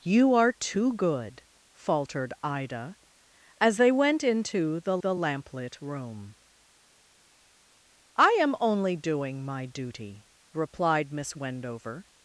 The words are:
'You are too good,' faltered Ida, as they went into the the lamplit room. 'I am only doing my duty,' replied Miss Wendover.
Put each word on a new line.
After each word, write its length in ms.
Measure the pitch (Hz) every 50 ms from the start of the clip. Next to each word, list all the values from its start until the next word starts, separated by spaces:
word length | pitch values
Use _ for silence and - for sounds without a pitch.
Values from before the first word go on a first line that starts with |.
| -
'You 300 | 175 196 233 262 269 247
are 180 | 233 233 240
too 420 | 240 _ - - - 190 233 262 240
good,' 500 | 208 185 175 151 127 113 104 127 - _ _ _ _ _ _
faltered 640 | _ - - - 165 151 143 - - 143 127 123 151 _
Ida, 560 | - 151 143 139 135 123 131 117 117 143 202 _ _ _ _ _ _ _ _ _ _ - _ _
as 180 | 220 226 208
they 160 | 208 247 247
went 320 | 262 262 277 285 302 311 302
into 560 | 254 226 226 214 - - 196 165 156 156 170
the 180 | - 196 185
the 180 | 185 175 190 185
lamplit 680 | 180 170 151 139 139 139 - - 131 123 123 - -
room. 540 | 147 143 143 139 127 117 110 104 101 101 107 _ _ _ _ _ _ _ _ _ _ _ _ _ _ _ _ _ _ _ _ _ _ _ _ _ _ _ _ _ _ _ _ _ _ _ _
'I 220 | - 294 392 466 427
am 160 | 311 285 269 -
only 380 | 240 226 214 202 196 185 180
doing 480 | 160 - 170 156 143 139 135 135 135 135
my 220 | 139 135 131 131
duty,' 640 | 127 123 139 127 123 - - 113 101 101 104 _ _ _ _ _ _ -
replied 580 | 156 160 - - - 175 165 156 151 151 139
Miss 240 | 147 147 143 - -
Wendover. 680 | 147 139 131 127 127 123 123 117 113 _ 113 117 160 208 _ _ _